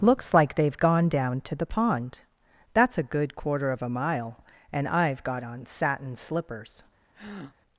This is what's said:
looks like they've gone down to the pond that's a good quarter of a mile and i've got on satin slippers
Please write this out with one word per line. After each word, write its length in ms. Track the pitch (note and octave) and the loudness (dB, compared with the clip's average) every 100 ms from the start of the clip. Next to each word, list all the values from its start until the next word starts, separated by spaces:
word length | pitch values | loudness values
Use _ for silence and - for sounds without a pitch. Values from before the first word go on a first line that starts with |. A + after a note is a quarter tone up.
looks 300 | G#3 C4 - | 6 4 6
like 220 | E3+ D3 | 4 6
they've 220 | - D3+ - | 2 0 4
gone 320 | E3 E3 E3+ | 4 4 4
down 340 | D3+ B2+ B2+ | 2 0 -4
to 160 | - D3+ | -6 -6
the 100 | E3 | -2
pond 540 | - A#3 B2 B2 - _ _ _ _ _ | 0 0 0 -4 -12 _ _ _ _ _
that's 240 | A3 B3 - | 2 2 2
a 60 | |
good 320 | C3 D3 D3 | -2 -2 -2
quarter 380 | - D3 C#3+ C#3 | -4 -4 0 -2
of 100 | B2+ | -2
a 60 | A#2+ | -4
mile 560 | B2 D3+ D3 A2+ A2+ - - _ | -2 -2 -2 -4 -12 -20 -20 _
and 160 | C#3+ C#3 | -4 0
i've 380 | E3+ E3 C3 | 0 0 -2
got 180 | - B2+ | -6 -6
on 240 | A#2+ A#2+ - | -8 -12 -12
satin 480 | - D3+ C3+ C3+ | -2 -2 -2 -8
slippers 720 | A#2+ - E3 - A2 A2 - - _ _ _ G#3 G3+ C#3 _ _ | -10 -4 -6 -4 -14 -14 -20 -20 _ _ _ -14 -14 -14 _ _